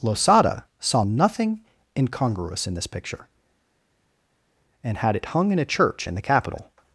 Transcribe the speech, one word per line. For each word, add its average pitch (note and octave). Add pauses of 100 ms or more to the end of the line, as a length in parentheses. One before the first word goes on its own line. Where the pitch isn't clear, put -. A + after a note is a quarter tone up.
Losada B2 (140)
saw -
nothing G#3+ (380)
incongruous G#2+
in F#2
this F2
picture, - (1600)
and G#2+
had A2
it -
hung F#3
in F#3+
a D3+
church -
in F2
the G2
capital. - (240)